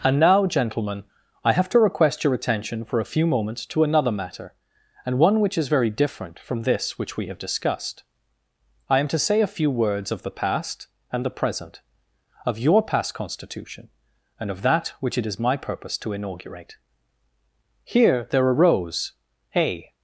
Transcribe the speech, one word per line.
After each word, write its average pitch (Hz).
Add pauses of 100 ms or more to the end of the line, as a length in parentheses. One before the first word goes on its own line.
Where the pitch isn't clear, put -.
"And 139
now, 190
gentlemen, 107 (400)
I 117
have 180
to 247
request 175
your 143
attention 113
for 120
a 113
few 160
moments 117
to 156
another 147
matter, 92 (520)
and 127
one 202
which 208
is 151
very 127
different 104
from 117
this 113
which -
we 104
have 95
discussed. - (840)
I 135
am 143
to 160
say 214
a 208
few 151
words 104
of 104
the -
past - (240)
and 127
the 127
present, 95 (680)
of 110
your 160
past -
constitution, - (480)
and 104
of 95
that 139
which 127
it 110
is 104
my 123
purpose -
to 107
inaugurate." 92 (1120)
Here 156
there 131
arose 127 (420)
a 101 (120)